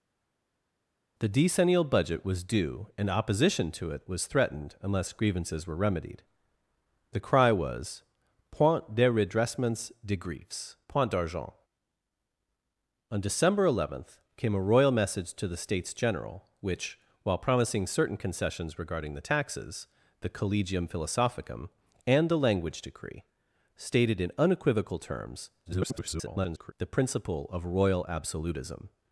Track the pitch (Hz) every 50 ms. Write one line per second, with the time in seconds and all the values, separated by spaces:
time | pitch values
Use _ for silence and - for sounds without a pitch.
0 | _ _ _ _ _ _ _ _ _ _ _ _ _ _ _ _ _ _ _ _
1 | _ _ _ _ - 107 98 131 165 180 - - 180 175 180 175 170 139 127 101
2 | 82 80 82 - - 95 92 90 90 - 113 107 85 69 62 60 104 - _ -
3 | 104 98 92 101 - - 104 101 143 202 - - 92 80 78 - 92 80 73 69
4 | _ - 92 87 - - - 139 123 - - 73 73 73 - _ - 101 101 95
5 | 87 - - - 113 107 92 90 82 - 85 78 78 82 78 82 101 107 95 80
6 | - - - - _ _ _ _ _ _ _ _ _ _ _ _ _ _ _ _
7 | _ _ - 101 - - - 135 127 120 110 92 78 64 60 58 - - - -
8 | _ _ _ _ _ _ _ _ _ _ - - 151 156 165 123 - - 107 113
9 | 123 127 120 110 104 92 - 110 117 - - - 127 117 113 - - - - _
10 | - 98 101 87 85 90 76 - - _ - - - - - _ _ - - 147
11 | 131 104 - 90 85 80 87 82 60 - - _ _ _ _ _ _ _ _ _
12 | _ _ _ _ _ _ _ _ _ _ _ _ _ _ _ _ _ _ _ _
13 | _ _ 113 104 95 101 - - 160 180 208 202 196 175 127 95 78 71 71 65
14 | - - - _ _ _ _ - - 113 101 98 95 101 113 127 139 139 127 113
15 | 101 95 - 101 87 - - - - 90 87 - - - 107 92 87 - - -
16 | - - 95 71 55 53 - 92 _ _ _ _ - 98 87 - - - - _
17 | _ _ _ _ _ 104 92 - - - 127 123 117 - - 107 92 - - -
18 | 156 - 101 - - - 110 - 95 80 - - 85 80 76 - 87 - 87 80
19 | 76 76 73 71 - - 147 147 143 - - - - - - - - _ _ _
20 | _ _ _ _ - 90 - - 113 98 101 104 98 87 95 90 87 82 - 87
21 | 78 78 - - 123 120 - - - - 58 57 69 - _ _ _ _ _ _
22 | _ 127 131 147 165 160 170 156 139 120 104 92 82 80 - - - - - -
23 | - - - - - _ _ _ _ _ _ _ _ _ _ - - - - 123
24 | 120 110 110 90 90 87 - - 147 185 185 - - 151 117 107 92 - 90 80
25 | - - 71 57 50 55 62 - - - _ _ _ - 92 92 90 - - -
26 | - - - 82 - 52 - 98 95 90 80 - - - - _ 92 - - -
27 | 131 123 - 117 - - 87 73 71 - - 87 82 87 87 95 98 98 95 90
28 | - - 87 78 76 - - 80 78 85 80 67 64 - - - - 101 _ _
29 | _ _